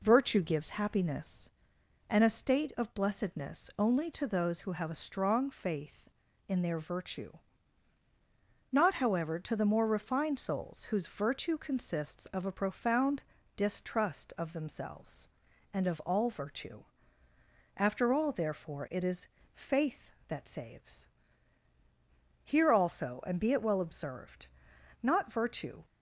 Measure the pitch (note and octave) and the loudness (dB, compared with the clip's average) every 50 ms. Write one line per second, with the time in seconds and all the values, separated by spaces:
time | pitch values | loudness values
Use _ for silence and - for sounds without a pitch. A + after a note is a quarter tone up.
0 | - G#3 A3+ C#4 - - - G3+ E3 - D#3+ D3+ D#3 - - - G#3 G#3 - G3+ | 8 8 8 8 8 6 2 2 4 4 0 -2 -2 -6 -4 -4 -4 0 0 0
1 | F3+ D#3+ C3+ C#3 D#3 - - - - - _ _ _ _ _ _ _ _ _ _ | 0 0 -2 -4 -8 -10 -16 -18 -20 -20 _ _ _ _ _ _ _ _ _ _
2 | _ - - G#3+ A3 A3+ - - - - C4 C#4+ D#4 C4+ - - A#3+ - _ G3+ | _ 2 6 6 6 6 4 0 2 2 4 4 2 -2 -2 -4 -4 -4 _ 0
3 | G3 G3+ G3 - G#3 F3+ - D#3 C#3 D3 E3 - - - - - G#3 A3+ B3 C4+ | 0 0 0 -2 -4 -4 -4 -6 -8 -8 -8 -12 -14 -12 -2 0 2 2 4 2
4 | E4 E4+ - - D4 G#3 G3+ F3+ E3+ E3+ E3+ - - G3 F3 D3+ F3 D#3 E3 - | 0 -2 -4 -4 -4 -2 0 0 0 0 -2 -2 -6 -6 -4 -4 -4 -6 -4 -6
5 | - - - G3 F#3+ G3 G#3+ B3 C4+ C#4 - - - F#3 D#3+ C#3+ D3 - - - | -8 -6 -4 -2 0 2 2 2 0 -2 -6 -6 -4 -4 -4 -4 -6 -10 -18 -20
6 | - - _ _ _ _ _ _ _ - F#3+ F3+ F3 E3+ E3+ D#3+ D#3+ - F3+ F3+ | -20 -20 _ _ _ _ _ _ _ -2 0 0 2 0 -2 -4 -4 -4 -6 -6
7 | F3+ - - - G#2+ D#2+ - - _ _ _ _ _ _ _ _ _ _ _ _ | -6 -6 -8 -8 -10 -12 -14 -20 _ _ _ _ _ _ _ _ _ _ _ _
8 | _ _ _ _ _ _ _ _ _ _ _ _ _ _ - C4+ D#4+ F#4+ F#4+ - | _ _ _ _ _ _ _ _ _ _ _ _ _ _ 4 6 6 6 4 4
9 | C4+ A#3 G3 F3 D#3+ D3+ D#3+ F3 - - A3 G3+ G#3+ G#3 G#3+ A3 A3+ A3 G#3+ G#3+ | 2 2 4 2 0 0 -2 -4 -2 -2 0 2 4 4 4 4 4 2 2 0
10 | - - B3+ C#4 D4+ D#4 C#4+ - - - - A#2+ - - - - - - A3 G3+ | 0 -2 -2 0 0 0 -2 -2 -2 -4 -4 -4 -4 -10 -12 -16 -6 -2 -2 -2
11 | E3+ - - - G#3 A3+ C4 - - - D#4+ D4+ - - C4+ B3 - - - D3 | -2 -4 -4 -2 0 0 0 0 -2 -2 -2 -2 -2 -4 -4 -4 -2 -2 -2 -2
12 | D3 - - - - - - F#3+ F3 G3 F#3 - G3 F#3+ - - - A#3 A#3 B3 | -2 -4 -10 -16 -14 -6 -6 -4 -4 -4 -2 -2 -4 -4 -4 -2 0 2 4 4
13 | C4+ C#4 C#4+ C4+ - _ - _ _ _ _ - G3+ G#3 - - - - - A3+ | 4 2 0 -2 -6 _ -20 _ _ _ _ 0 0 0 0 -4 -10 -2 0 0
14 | G#3+ F#3 C#3+ - - - - - E3+ D#3+ E3 E3 D#3 D3+ - - C3+ D3 D3 - | 0 0 -4 -8 -14 -12 -6 -6 -6 -6 -4 -6 -8 -6 -8 -8 -10 -10 -10 -14
15 | - - - - - - _ _ _ _ _ _ _ _ - F#3+ F#3 F3+ E3 - | -18 -20 -20 -20 -20 -20 _ _ _ _ _ _ _ _ -2 0 0 0 0 -2
16 | - - F3+ G3+ A#3 A#3+ A3 - C#3 D3+ - - - F#2+ F2+ G#2+ - _ _ _ | -2 0 2 2 2 0 -2 -4 -8 -8 -8 -12 -12 -12 -14 -16 -20 _ _ _
17 | _ _ _ _ - _ _ _ _ _ _ - _ _ _ - G3+ G#3 - - | _ _ _ _ -20 _ _ _ _ _ _ -20 _ _ _ 0 0 0 2 2
18 | B3 A#3+ B3+ D4+ D#4 D4 - - E3 D#3 D3+ - - - C#3+ C#3+ C3+ - - F#3 | 2 4 4 2 2 0 0 0 -2 -2 -2 -6 -8 -10 -8 -8 -6 -4 -2 -2
19 | F3+ F3+ F3+ - - - _ _ - _ _ - - - - C#4 D4+ C4+ - - | 0 0 -2 -4 -8 -20 _ _ -20 _ _ -20 -4 0 2 2 2 0 -2 -8
20 | - - - _ - - D#3 C#3 - - - D3+ A#2+ A#2 - - _ - - - | -20 -20 -20 _ -10 -10 -10 -10 -8 -10 -12 -10 -10 -12 -16 -18 _ -18 -18 -18
21 | - _ _ _ _ _ _ _ _ _ _ _ _ _ _ _ _ _ _ _ | -18 _ _ _ _ _ _ _ _ _ _ _ _ _ _ _ _ _ _ _
22 | _ _ _ _ _ _ _ _ _ - - D#4 E4 D#4+ A#3+ G3+ F3+ E3+ - - | _ _ _ _ _ _ _ _ _ 2 4 4 6 8 8 6 6 2 0 -4
23 | D#3 B2 B2 B2+ - - F3+ F3 G#3 A3+ C#4 B3 G#3+ A3 G3+ F#3+ F3 E3 - - | -6 -6 -6 -8 -4 -4 -2 0 2 2 2 2 2 0 0 0 0 -4 -6 -10
24 | - C#3+ B2+ - - - - - - - - - - - - - - - - _ | -8 -8 -8 -10 -14 -16 -18 -20 -20 -20 -20 -20 -20 -20 -20 -20 -20 -20 -14 _
25 | - B3 D#4 G4 - - - A#3 A3+ A#3+ - - - B2+ - D#3+ D#3+ _ _ _ | 0 2 2 2 0 0 -2 -2 -2 -2 -2 -6 -8 -8 -10 -12 -18 _ _ _